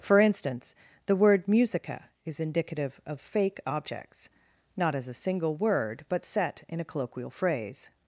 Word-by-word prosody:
For 200 0 +7
instance, 190 - +3 0.3
the 200 - +4
word 200 -2 +6
musica 215 -4 +2 0.2
is 160 -2 -6
indicative 155 -3 -3
of 150 -2 -8
fake 195 +3 -1
objects, - - -6 0.5
not 170 -6 +1
as 130 -2 -5
a 125 - -8
single 165 +2 0
word 155 - 0
but 180 -1 -1
set 205 -5 0
in 165 - -6
a 170 - -4
colloquial 125 -4 -6
phrase. 145 - -3
165 Hz, 155 wpm, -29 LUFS, 140-195 Hz, 0.5 s, For